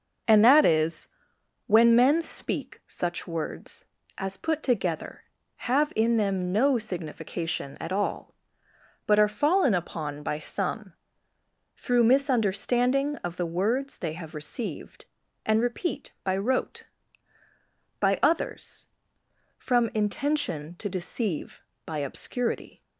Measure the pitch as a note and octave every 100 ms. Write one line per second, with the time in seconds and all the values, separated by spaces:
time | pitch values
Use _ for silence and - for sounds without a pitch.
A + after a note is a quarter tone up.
0 | _ _ - G#3+ A3 D4 G#3 D#3 D#3+ -
1 | - _ _ _ _ _ - G#3+ A#3 A#3
2 | B3+ D#4+ - - - D#3 - - _ -
3 | F3 E3+ - E3 D3+ D#3+ - - _ _
4 | - - F#3+ - - D#4+ - A3 F3 D#3+
5 | D#3+ - _ _ _ _ - C4 D4 -
6 | A3+ A3+ G3+ F#3+ F3+ F#3+ C#4 B3+ - F3
7 | D#3 - D#3+ - E3 - C#3 C#3 E3 G3
8 | F3+ D#2+ - _ _ _ _ _ _ _
9 | - G#3 G#3 - D4 F#4+ D#4 F#3 E3+ E3+
10 | D3+ D3 D3 D3+ - - F3 - F3+ _
11 | _ _ _ _ _ _ _ _ - B3
12 | A3+ C4+ C#4 B3 G#3 F#3+ - A#3+ B3 C4+
13 | C#4+ D4 F3 E3+ E3+ E3+ G3+ B3+ C#4 -
14 | E3+ D#3+ D#3 D#3 - - G#3+ C3+ - -
15 | - _ _ _ - A3 A#3 - E4+ -
16 | - _ - F#3+ G#3 - - - - _
17 | _ _ _ _ _ _ _ _ _ _
18 | G3 G3+ D4+ E4 - - - - - _
19 | _ _ _ _ _ _ - B3 A3+ A3
20 | G#3 - C#4+ D4+ - D#3 D3+ E3+ G3 F3+
21 | - - A3 D#3 - - _ _ - D#3
22 | C#3 - - B3 B3 C#3 - - _